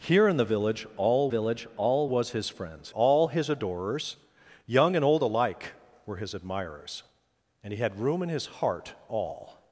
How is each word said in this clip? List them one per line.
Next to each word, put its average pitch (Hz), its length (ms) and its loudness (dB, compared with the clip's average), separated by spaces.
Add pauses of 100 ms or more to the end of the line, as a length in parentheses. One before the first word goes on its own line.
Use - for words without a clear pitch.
Here 196 260 4
in 180 100 2
the 120 80 4
village 107 420 0 (100)
all 127 320 4
village 117 500 -2
all 131 300 2
was 120 240 0
his 107 180 -4
friends; 80 420 -14
all 139 360 4
his 147 220 -2
adorers, 107 640 -4 (500)
young 147 300 4
and 151 80 2
old 151 200 4
alike 113 500 0 (340)
were 101 120 -8
his 95 160 -8
admirers, 92 680 -8 (640)
and 104 80 -8
he 104 80 -8
had 104 180 -2
room 147 240 0
in 175 60 -4
his 156 180 -4
heart - 480 -4 (120)
all. - 520 -6 (140)